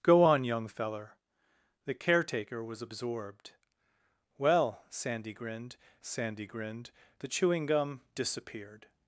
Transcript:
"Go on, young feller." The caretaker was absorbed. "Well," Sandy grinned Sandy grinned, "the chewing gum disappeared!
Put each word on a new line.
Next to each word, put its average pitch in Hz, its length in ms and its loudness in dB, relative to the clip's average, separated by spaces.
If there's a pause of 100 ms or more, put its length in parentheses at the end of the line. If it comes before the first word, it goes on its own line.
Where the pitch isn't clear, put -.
"Go 175 200 10
on, 151 240 6
young 117 220 -2
feller." 107 500 -8 (680)
The 135 100 -6
caretaker 131 680 0
was 113 180 -10
absorbed. 110 720 -8 (840)
"Well," 143 520 2
Sandy 110 440 -6
grinned 117 440 -12 (240)
Sandy 107 460 -6
grinned, 110 460 -10 (280)
"the 135 80 -10
chewing 170 380 0
gum 143 360 -2 (140)
disappeared! 107 720 -8 (200)